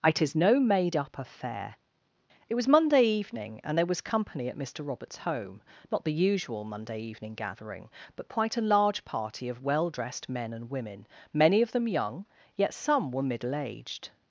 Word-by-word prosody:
"IT 160 -1 +5
IS 155 -1 +1
NO 200 - +6
MADE 190 -9 +3
UP 145 -2 -2
AFFAIR" 130 - -8 0.7
It 230 - -1
was 245 0 0
Monday 300 -2 +8
evening, 120 - -2
and 150 +1 -2
there 170 - +5
was 180 0 -1
company 200 - -2
at - - -10
Mister 140 +1 -7
Roberts' 140 -4 -7
home; - - -5 0.3
not - - -1
the 155 - +1
usual 175 - +1
Monday 110 +1 -8
evening 110 0 -10
gathering, 110 -3 -8 0.3
but - - -11
quite 225 +1 -1
a 225 -2 +1
large 205 0 +4
party 110 +3 -5
of 125 0 -7
well 150 +5 +1
dressed 125 -4 -6
men 120 -3 -5
and 115 +2 -10
women, 105 -7 -7 0.3
many 160 +8 +7
of 235 -1 +2
them 240 -1 +1
young, 185 - -2 0.3
yet 200 -1 +1
some 285 - +1
were 130 +1 -2
middle 125 -1 -2
aged. 145 -4 -6
150 Hz, 185 wpm, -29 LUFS, -, 0.7 s, Monday